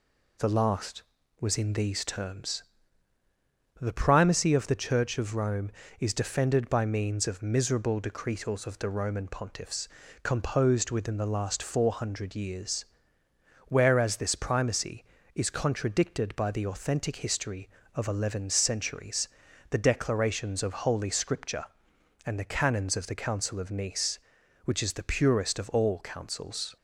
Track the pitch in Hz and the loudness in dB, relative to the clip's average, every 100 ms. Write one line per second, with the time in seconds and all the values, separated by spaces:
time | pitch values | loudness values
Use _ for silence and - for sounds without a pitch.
0 | _ _ _ _ 110 107 110 95 - - | _ _ _ _ 2 4 4 2 -4 -14
1 | _ _ _ _ 110 107 107 104 104 98 | _ _ _ _ -2 0 0 0 0 -2
2 | - - 95 95 - - - _ _ _ | -6 -4 -6 -6 -6 -8 -8 _ _ _
3 | _ _ _ _ _ _ _ - 117 - | _ _ _ _ _ _ _ -6 -6 2
4 | - 143 175 170 165 110 - 135 - 123 | 6 8 8 6 4 2 2 -2 2 2
5 | 120 - 107 110 104 101 101 - - - | 2 -2 -2 -2 0 -2 -4 -10 -20 -4
6 | 113 - 113 - 131 135 120 120 110 107 | -2 -2 -2 2 4 4 4 2 2 0
7 | 104 104 107 92 107 120 127 123 113 107 | 0 0 -2 -2 0 2 2 2 2 -2
8 | 110 - - 110 - 101 - 98 104 101 | -4 -6 -6 -4 -4 -4 -6 -4 -4 -2
9 | 101 101 98 - 95 - 85 - - - | -2 -2 -6 -8 -10 -10 -8 -8 -8 -14
10 | - - - 120 - 139 131 123 - 117 | -20 -10 -2 0 2 4 6 4 2 -2
11 | 107 104 104 104 101 - - 127 117 - | -2 -2 -2 -2 -2 -4 -2 2 2 2
12 | 113 98 98 104 98 92 98 - - _ | -6 -6 -6 -6 -6 -6 -6 -8 -8 _
13 | _ _ _ _ _ - - 131 127 127 | _ _ _ _ _ -20 2 6 6 6
14 | 113 - 101 - - 127 123 - - - | 4 0 -2 -4 0 0 2 -2 -4 -10
15 | _ _ _ - 123 - 151 127 120 104 | _ _ _ -4 -4 0 0 0 0 2
16 | 175 - 104 - 104 104 101 92 - 143 | 0 0 -4 -2 -2 0 -4 -4 -2 -2
17 | - - 120 - - 95 98 - _ - | -2 -6 -4 -4 -4 -10 -12 -20 _ -4
18 | 107 101 107 107 98 - - 110 - - | -2 0 0 -2 0 2 2 0 -4 -8
19 | 101 - - - - - - 117 127 117 | -6 -6 -6 -10 -20 -20 -4 2 4 2
20 | - 110 110 - 104 98 101 - 131 113 | 0 2 2 0 -4 -2 -4 0 0 0
21 | 101 - - 131 - - - _ _ _ | 0 -2 -2 -4 -4 -8 -8 _ _ _
22 | _ _ - 101 95 - 143 110 95 101 | _ _ -6 -6 -4 0 2 2 0 -2
23 | - - - 101 - 98 92 101 98 - | -4 -6 -2 -2 -2 -4 -4 -4 -4 -4
24 | - - _ _ _ _ - 107 104 - | -4 -6 _ _ _ _ -2 -2 -2 -4
25 | - - 139 117 92 - 98 117 110 90 | -4 2 4 4 0 -4 0 2 2 0
26 | - 87 87 - 87 - - - | -8 -12 -10 -10 -8 -8 -10 -10